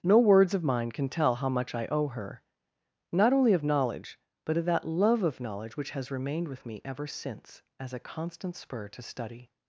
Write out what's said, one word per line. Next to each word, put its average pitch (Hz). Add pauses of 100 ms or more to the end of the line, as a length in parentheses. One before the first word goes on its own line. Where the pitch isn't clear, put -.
No 190
words 196
of 180
mine 120
can 139
tell 139
how 131
much 127
I 117
owe 151
her, 113 (680)
not 208
only 262
of 156
knowledge, 135 (280)
but 160
of 165
that 170
love 202
of 160
knowledge 110
which 143
has 135
remained 139
with 135
me 110
ever 135
since - (140)
as 127
a 127
constant 170
spur 107
to -
study. 120 (180)